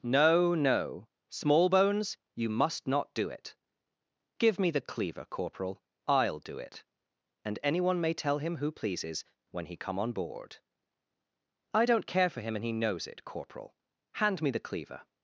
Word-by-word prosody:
No, 160 +7 +6
no, 145 -5 +1 0.2
Smallbones 190 +7 +4 0.2
you 115 -1 -2
must 115 +9 0
not 140 +2 0
do - - -1
it. - - -12 0.8
Give 225 -4 +5
me 185 -3 +2
the 145 -3 0
cleaver, - - -5
corporal, 95 0 -6 0.3
I'll 75 - +3
do - - -11
it; - - -11 0.6
and 105 0 -4
anyone 180 +5 +2
may 165 0 +2
tell 145 -3 0
him 165 +3 -3
who 150 +1 -2
pleases, 90 - -4 0.3
when 85 -1 -6
he 90 - -9
come 95 +2 -5
on 110 +4 -1
board. 95 -7 -7 1.2
I 220 +2 +6
don't 235 -2 +3
care 180 0 +3
for - - -9
him 110 0 -4
and 105 - -6
he 115 - -1
knows 110 -5 -1
it, - - -15
corporal. - - -11 0.4
Hand 205 -6 +1
me 145 - +2
the 125 - -2
cleaver." - - -8
145 Hz, 165 wpm, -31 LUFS, 110-175 Hz, 1.2 s, No